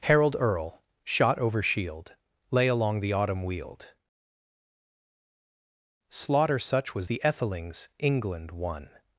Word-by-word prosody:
Harold 150 -2 +6
Earl, 90 -9 -1 0.2
shot - - +4
over 115 -2 0
shield, 85 -5 -2 0.3
Lay 125 0 +4
along 110 -4 +1
the 100 0 -1
autumn 100 -2 0
weald; 90 -2 -9 2.2
Slaughter 145 0 +2
such 130 +2 0
was 95 -2 -4
the 115 +6 -4
Ethelings 95 - -1
England 100 - -1
won. 85 -4 -7
105 Hz, 110 wpm, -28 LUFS, 90-130 Hz, 2.2 s, Harold